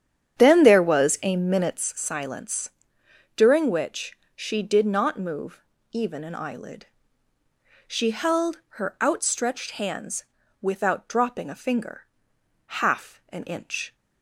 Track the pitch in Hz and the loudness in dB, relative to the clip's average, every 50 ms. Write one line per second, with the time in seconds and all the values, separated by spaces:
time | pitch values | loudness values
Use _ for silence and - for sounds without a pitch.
0 | _ _ _ _ _ _ _ - 233 277 330 349 311 233 202 190 175 170 156 143 | _ _ _ _ _ _ _ 6 8 8 8 10 10 10 10 8 6 4 4 4
1 | 135 151 - - - 196 185 180 180 180 190 190 180 165 - - - - - - | 4 2 0 -2 -2 -2 -2 0 0 0 0 0 0 -2 -4 -6 -10 -10 -8 -8
2 | - - 165 147 143 135 123 - - - - - - - _ _ _ _ _ _ | -10 -8 -8 -8 -8 -8 -10 -12 -10 -10 -10 -10 -10 -12 _ _ _ _ _ _
3 | _ _ _ _ _ _ _ - 220 233 277 320 320 254 180 160 139 - - - | _ _ _ _ _ _ _ 4 4 4 6 4 2 0 0 -2 -4 -4 -8 -12
4 | - - - _ _ _ _ - - - 220 214 190 - 202 208 214 214 196 196 | -12 -12 -16 _ _ _ _ -14 -10 -6 -6 -6 -2 2 2 2 2 2 0 0
5 | - 202 - - 185 175 151 147 - - - _ _ _ _ _ _ _ - 233 | -2 -2 -4 -6 -8 -8 -8 -8 -10 -12 -14 _ _ _ _ _ _ _ -8 -6
6 | 226 175 160 143 156 165 170 - 156 147 - - - - - - - _ _ _ | -6 -6 -6 -10 -12 -10 -10 -10 -10 -10 -12 -14 -16 -16 -16 -18 -20 _ _ _
7 | _ _ _ _ _ _ _ _ _ _ _ _ _ _ _ _ _ _ - - | _ _ _ _ _ _ _ _ _ _ _ _ _ _ _ _ _ _ -6 -2
8 | 240 226 220 - - 330 330 330 339 339 330 - _ _ - - 202 190 - _ | -2 -2 -2 -2 -2 0 0 0 0 -2 -6 -8 _ _ -10 -8 -8 -8 -4 _
9 | - 269 - - - - - - 240 240 262 - - - - - 208 190 165 - | 0 0 0 0 -4 -4 -4 -2 -4 -4 -4 -6 -12 -12 -8 -8 -6 -6 -6 -8
10 | - - - - - _ _ _ _ _ _ _ - 190 190 - 214 190 165 - | -10 -10 -12 -12 -12 _ _ _ _ _ _ _ -4 -4 -4 0 0 0 0 -2
11 | _ _ - 233 247 247 - - 151 143 135 - - 254 247 233 - - 50 - | _ _ 0 0 0 0 -2 -10 -12 -12 -14 -8 -4 -2 -2 -2 -4 -6 -14 -16
12 | - _ _ _ _ _ _ _ _ _ _ _ _ _ - - 240 196 127 - | -20 _ _ _ _ _ _ _ _ _ _ _ _ _ -6 -2 0 0 0 -2
13 | - - - _ _ _ - - - - 175 - - _ - - - - _ _ | -6 -20 -20 _ _ _ -14 -12 -10 -10 -10 -12 -10 _ -12 -10 -10 -12 _ _
14 | _ _ _ _ | _ _ _ _